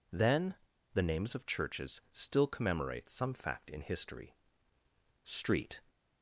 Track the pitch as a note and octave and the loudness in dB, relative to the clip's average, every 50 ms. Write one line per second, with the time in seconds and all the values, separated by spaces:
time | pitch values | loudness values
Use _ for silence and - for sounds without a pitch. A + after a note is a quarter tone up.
0 | _ _ - F2+ G#2+ A#2 C#3 D#3 F3+ F#3+ F#3+ _ _ _ _ _ _ _ - G2 | _ _ 0 4 6 6 6 4 2 -2 -4 _ _ _ _ _ _ _ 0 2
1 | F2+ E2 D#2+ D#2+ G2 A#2 - B2 - - - - D#2 C#2+ - - C#2 C2+ - - | 2 4 2 2 0 -2 -4 -6 -6 -4 -2 -2 -2 -2 -2 -6 -6 -6 -8 -10
2 | _ _ - - - - - C#3 C#3+ C#3 - - A#2+ G2 E2+ D#2+ C#2 C2 B1+ A#1+ | _ _ -6 -6 -4 2 4 4 4 4 2 0 0 2 2 2 0 -2 -4 -6
3 | - - - - B2+ C3 B2+ - - - B1 - _ - C#2+ D2+ D#2 - F#2 - | -6 -8 -4 -4 -2 -4 -4 -4 -4 -4 -4 -4 _ -10 -10 -8 -4 -4 -4 -4
4 | - - - A#1+ A#1+ - _ _ _ _ _ _ _ _ _ _ _ _ _ _ | -4 -8 -10 -12 -12 -16 _ _ _ _ _ _ _ _ _ _ _ _ _ _
5 | _ _ _ _ _ - - - - - G#2 D2 - - - - _ _ _ _ | _ _ _ _ _ -6 -4 -2 2 4 2 2 2 -4 -14 -16 _ _ _ _
6 | _ _ _ _ | _ _ _ _